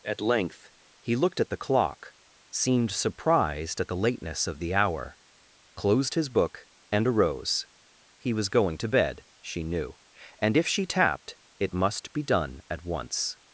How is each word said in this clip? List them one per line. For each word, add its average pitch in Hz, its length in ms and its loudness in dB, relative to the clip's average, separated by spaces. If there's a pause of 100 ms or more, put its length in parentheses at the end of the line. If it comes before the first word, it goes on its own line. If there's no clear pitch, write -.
At 107 180 -4
length 107 500 0 (280)
he 117 160 0
looked 156 240 0
at 113 100 0
the - 120 -4
clock, 107 520 0 (380)
seemed 123 400 2
surprised 90 880 0
at 92 80 -2
the 92 80 -4
lateness 92 520 -2
of 76 120 -6
the 85 140 -4
hour, 87 440 0 (580)
closed 117 400 2
his 156 140 -2
book, 101 380 0 (240)
and 110 160 2
arose. 90 600 2 (500)
He 120 160 -2
was 107 160 -2
going 95 300 2
to 113 80 -4
bed, 101 380 0 (140)
she - 240 -8
knew, 80 340 -4 (420)
and 110 180 2
if 170 100 2
she 196 180 -2
tapped 123 500 0 (240)
it 95 140 -2
must 92 400 0
be 147 100 -4
done 76 460 0
at 82 140 -8
once. 78 540 -6 (160)